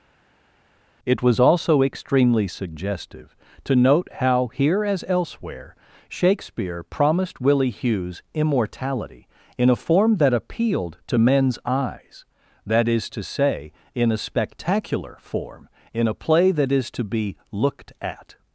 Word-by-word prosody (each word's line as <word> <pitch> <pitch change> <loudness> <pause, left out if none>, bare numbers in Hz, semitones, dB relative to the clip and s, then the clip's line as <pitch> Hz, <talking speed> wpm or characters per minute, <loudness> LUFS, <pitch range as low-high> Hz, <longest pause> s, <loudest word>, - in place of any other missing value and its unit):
It 125 0 +1
was 125 -1 +3
also 155 +1 +5
extremely 125 -5 +2
suggestive 95 +1 -8 0.3
to 135 - +1
note 135 +7 +5
how 125 -1 +2
here 150 - +1
as 200 -3 -1
elsewhere 180 -3 -4 0.3
Shakespeare 90 - -1
promised 160 +5 0
Willie 135 -1 +3
Hughes 95 -6 -3
immortality 135 -4 -2 0.3
in 125 +1 +4
a 125 - +5
form 200 - +3
that 140 -5 +4
appealed 115 - -2
to 120 - 0
men's 130 +1 +4
eyes, 130 +1 -4 0.4
that 115 +2 +3
is 115 -1 0
to 105 - -7
say, 90 - -2 0.2
in 120 -2 +2
a - - 0
spectacular - - -3
form, - - -8 0.2
in 115 0 +1
a 110 - -1
play 170 +4 +3
that 145 -6 0
is 135 -3 +1
to 120 - -4
be 105 -2 -3
looked 140 +7 -3
at. - - -9
130 Hz, 135 wpm, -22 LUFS, 115-145 Hz, 0.4 s, also